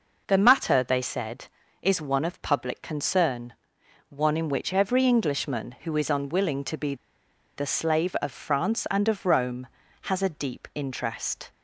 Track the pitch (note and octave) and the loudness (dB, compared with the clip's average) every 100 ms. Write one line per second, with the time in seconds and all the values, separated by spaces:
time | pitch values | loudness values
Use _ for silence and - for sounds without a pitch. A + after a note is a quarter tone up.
0 | _ _ - G3 G#3+ C4 - C#3 B2+ B2+ | _ _ 0 4 6 4 4 2 4 0
1 | B2+ C3 A2 B2 - _ _ _ F#3 F#3 | 0 -6 -6 -8 -14 _ _ _ -2 0
2 | D3 C3+ D#3+ - - C#3 B2+ - - D3+ | 0 0 0 -6 -2 0 0 -8 -6 -6
3 | - F#3 D#3+ B2 A#2+ - _ _ _ _ | 0 2 2 -2 -10 -16 _ _ _ _
4 | _ C#3 D3+ D#3 D#3+ C#3 - F#3+ G3 B3+ | _ 0 2 2 0 -2 0 0 2 2
5 | C4 A#3+ D#3 C#3+ - B2 A2+ A#2+ E3 D3+ | 4 4 2 -2 -2 -4 -6 -10 -2 -2
6 | D3 C#3+ C#3 F3 G3 C#3 C#3 C#3 D3 C#3 | 0 0 0 0 0 -2 -4 -4 -4 -4
7 | _ _ _ _ _ - C#3+ - E3 D#3 | _ _ _ _ _ -6 -4 -2 0 0
8 | E3+ - D3 - - C#3+ F3+ A3+ - G3 | 0 -2 -4 -8 -2 0 0 -2 -2 0
9 | G#3 G#3 F#3 C#3+ B2+ B2 C3 _ _ _ | 0 0 2 2 2 -6 -10 _ _ _
10 | - F#3+ F#3+ D#3 C#3 - - - C#3 B2 | -4 0 0 -2 -6 -6 -10 -6 -6 -4
11 | A#2 - - - - _ | -6 -4 -8 -8 -12 _